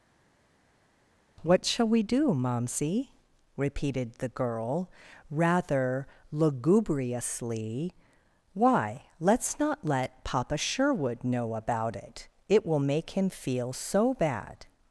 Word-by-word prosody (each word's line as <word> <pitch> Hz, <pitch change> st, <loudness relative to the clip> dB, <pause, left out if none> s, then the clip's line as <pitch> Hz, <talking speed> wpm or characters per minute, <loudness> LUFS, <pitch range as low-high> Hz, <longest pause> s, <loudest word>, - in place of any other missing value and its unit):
"What 180 Hz, +3 st, +5 dB
shall 235 Hz, -, +3 dB
we 225 Hz, 0 st, +4 dB
do, 245 Hz, +4 st, +3 dB
Momsey?" 130 Hz, -, -1 dB, 0.4 s
repeated 135 Hz, -3 st, -3 dB
the 130 Hz, -, -4 dB
girl, 125 Hz, +8 st, -3 dB, 0.4 s
rather 145 Hz, -5 st, +1 dB, 0.2 s
lugubriously. 135 Hz, -, 0 dB, 0.6 s
"Why, 220 Hz, -, +3 dB
let's 205 Hz, -, +3 dB
not 295 Hz, -, -1 dB
let 130 Hz, -3 st, -2 dB
Papa 130 Hz, +4 st, -2 dB
Sherwood 205 Hz, -, +1 dB
know 120 Hz, -2 st, -1 dB
about 110 Hz, 0 st, -2 dB
it, 100 Hz, -, -14 dB, 0.2 s
it 210 Hz, +1 st, +5 dB
will 155 Hz, -3 st, +2 dB
make 140 Hz, +4 st, 0 dB
him 195 Hz, -1 st, 0 dB
feel 125 Hz, -7 st, -4 dB
so 210 Hz, -, +1 dB
bad." -, -, -3 dB
140 Hz, 105 wpm, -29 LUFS, 125-190 Hz, 0.6 s, What